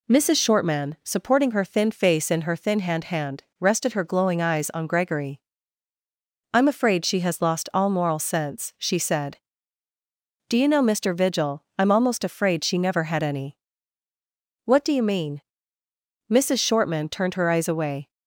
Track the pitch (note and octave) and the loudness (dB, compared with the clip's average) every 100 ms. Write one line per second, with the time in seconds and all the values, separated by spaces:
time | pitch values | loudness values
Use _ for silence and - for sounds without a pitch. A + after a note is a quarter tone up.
0 | - B3+ D4 D#4 - G#3+ E3+ D3 C#3+ D3+ | 4 4 4 0 2 2 2 -2 -4 -8
1 | - F#3+ - C4+ C4+ G#3 F#3 A3 A3 - | -6 -6 0 2 2 0 -2 0 0 2
2 | F#3+ D#3+ - E3+ E3 E3+ G#3 G#3 F3+ E3 | 2 2 0 -2 -2 -4 -2 -2 -2 -6
3 | - E3 C#3+ C3+ _ _ F#3 A3 B3+ G#3+ | -4 -6 -6 -10 _ _ 0 0 -2 -4
4 | D#3+ F#3 F#3+ E3+ E3+ D#3 D3 E3+ D#3+ E3+ | -2 0 0 0 0 0 -2 -6 -2 -2
5 | F3+ D3+ C#3 C#3 _ _ _ _ _ _ | 0 -4 -4 -10 _ _ _ _ _ _
6 | _ _ _ _ _ A#3 C#4 - A#3 F3+ | _ _ _ _ _ 2 2 2 0 2
7 | - F#3+ F3 E3 E3 E3 - F#3+ G3 F#3 | 0 -2 -2 0 0 0 -2 0 0 0
8 | F3 D#3 - E3+ D3 - - _ - F3 | 0 -2 -2 -2 -4 -8 -12 _ -4 -2
9 | - D#3 C#3+ - _ _ _ _ _ _ | -2 -2 -4 -12 _ _ _ _ _ _
10 | _ _ _ _ _ A#3 C#4+ D4+ A#3 G#3 | _ _ _ _ _ 2 4 4 2 2
11 | G3 F3 F#3 F3+ D3 C#3+ _ - G3 G#3 | -2 0 0 0 -2 -4 _ 0 4 4
12 | B3+ A#3 F#3+ - G3+ E3 - F3+ F#3 F3+ | 4 0 -6 -2 0 0 0 0 0 0
13 | D#3+ D#3+ D3+ C#3+ C#3 _ _ _ _ _ | -2 -2 -2 -4 -8 _ _ _ _ _
14 | _ _ _ _ _ _ - C4+ D#4+ C#4 | _ _ _ _ _ _ 2 2 4 0
15 | G#3+ G3 D3+ C#3+ _ _ _ _ _ _ | 0 0 -4 -8 _ _ _ _ _ _
16 | _ _ _ A3+ C#4 C4 - A3+ G#3 D#3+ | _ _ _ 0 2 -2 0 0 0 -2
17 | D3+ - F#3 F#3 E3+ E3+ E3 E3 D3+ C#3 | -6 -4 -4 0 0 0 0 -2 -4 -6
18 | C#3+ _ | -10 _